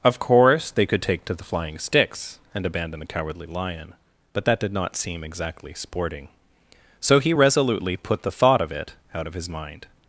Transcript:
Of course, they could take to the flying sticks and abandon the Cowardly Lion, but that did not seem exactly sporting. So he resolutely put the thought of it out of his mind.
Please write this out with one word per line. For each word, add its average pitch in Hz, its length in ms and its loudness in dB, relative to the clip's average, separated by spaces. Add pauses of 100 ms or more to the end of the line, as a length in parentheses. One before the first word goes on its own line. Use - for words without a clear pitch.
Of 123 140 4
course, 127 540 4
they 104 160 2
could 101 140 0
take 90 240 -2
to 90 100 -4
the - 80 -16
flying 80 340 -6
sticks - 640 -2 (160)
and 95 100 -4
abandon 82 340 -4
the 76 60 -12
Cowardly 82 400 -6
Lion, 85 480 -8 (400)
but 101 120 -4
that 117 140 2
did 98 140 -4
not 95 220 -2
seem 85 280 -8
exactly 80 520 -10
sporting. 80 540 -8 (720)
So 139 200 6
he 151 140 2
resolutely 135 640 4
put - 260 -2
the 95 100 -4
thought 127 300 4
of 80 100 -4
it 73 220 -8 (200)
out 80 120 -4
of 82 80 -10
his 85 140 -8
mind. 78 380 -10 (240)